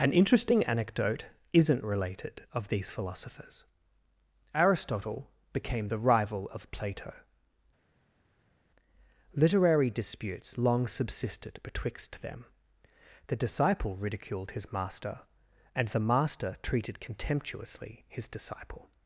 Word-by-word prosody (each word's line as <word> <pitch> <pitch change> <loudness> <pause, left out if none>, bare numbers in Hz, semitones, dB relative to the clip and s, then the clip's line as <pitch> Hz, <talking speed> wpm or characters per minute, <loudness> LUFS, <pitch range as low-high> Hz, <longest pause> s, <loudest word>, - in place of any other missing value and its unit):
An 140 0 +4
interesting 215 +4 +7
anecdote 115 -2 -1 0.3
isn't 155 -7 +6
related 100 -3 -4
of 115 -4 -4
these 100 -3 -1
philosophers 90 -1 -8 0.9
Aristotle 155 - +2 0.2
became 110 -4 -3
the 110 - -2
rival 105 -4 +3
of - - -11
Plato. 100 -2 -7 2.2
Literary 160 -4 +6
disputes 105 -1 -2
long 120 0 +3
subsisted 95 - -1
betwixt - - -6
them. - - -11 0.8
The - - -1
disciple 95 - +2
ridiculed 100 -1 -6
his 100 - -7
master, 95 -1 -4 0.5
and 130 -4 +1
the 115 - 0
master 125 +7 +1
treated 120 -4 -2
contemptuously 140 +6 -5
his - - -4
disciple. - - -6
115 Hz, 100 wpm, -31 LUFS, 100-140 Hz, 2.2 s, interesting